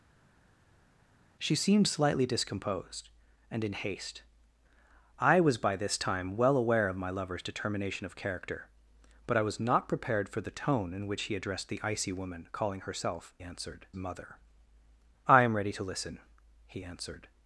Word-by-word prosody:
She 155 - +2
seemed 200 +4 +6
slightly 145 -5 +3
discomposed, 60 - -3 0.4
and 115 -1 -4
in 105 -2 -2
haste. 100 - -6 1.0
I 180 - +8
was 145 -8 +5
by 100 -2 +1
this 100 0 0
time 95 +1 -2
well 130 +3 +6
aware 115 -4 +4
of 95 - -5
my 90 -1 -4
lover's 95 -2 -5
determination 100 -2 -4
of - - -11
character, - - -6 0.6
but - - +2
I 110 - +5
was 105 +1 -3
not 120 +3 +3
prepared 105 -6 -1
for - - -5
the - - -9
tone 105 -12 -1
in 100 +1 -7
which 100 -1 -3
he - - -3
addressed - - -5
the - - -6
icy 105 -2 -1
woman 90 -3 -9
calling 100 -3 -3
herself - - -6
answered 90 -2 -11
mother. 90 -2 -10 0.9
"I 130 -1 +11
am 115 -3 +3
ready 100 0 -1
to 100 0 -6
listen," 95 -2 -6 0.5
he 95 +9 -12
answered. 90 -3 -11
100 Hz, 160 wpm, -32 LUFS, 95-115 Hz, 1.0 s, I